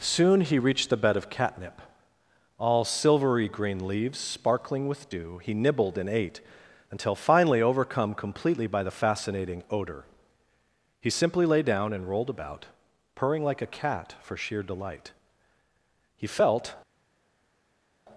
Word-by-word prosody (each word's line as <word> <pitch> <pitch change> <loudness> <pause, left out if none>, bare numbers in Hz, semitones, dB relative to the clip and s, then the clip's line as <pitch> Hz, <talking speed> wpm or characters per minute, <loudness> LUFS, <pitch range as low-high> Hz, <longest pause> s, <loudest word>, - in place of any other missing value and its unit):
Soon 185 +3 +6
he 160 -5 +2
reached 130 0 +2
the 125 - +3
bed 105 -1 +3
of 100 - -4
catnip, - - -4 0.8
all 115 0 +3
silvery 120 0 +3
green 100 -2 -4
leaves, 105 +8 -3
sparkling 135 +4 -1
with 140 0 -6
dew. 90 -1 -10
He 110 - -5
nibbled 110 -5 +1
and 95 0 -3
ate, 105 -5 -2 0.5
until 100 - -3
finally, 155 - +5
overcome 125 -3 +1
completely 110 - -2
by 100 -1 -1
the 95 - -6
fascinating 100 -5 -2
odor, 105 -2 -6 1.0
he 115 - 0
simply 170 +5 +2
lay 155 -1 +5
down 105 -6 0
and 95 -3 -7
rolled 100 - -2
about, - - -10 0.5
purring 150 +3 -1
like 140 -2 -2
a - - -2
cat - - -6
for - - -11
sheer 105 -1 -4
delight. 95 -2 -10 1.0
He - - -8
felt - - +1
115 Hz, 140 wpm, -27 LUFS, 100-140 Hz, 1.0 s, Soon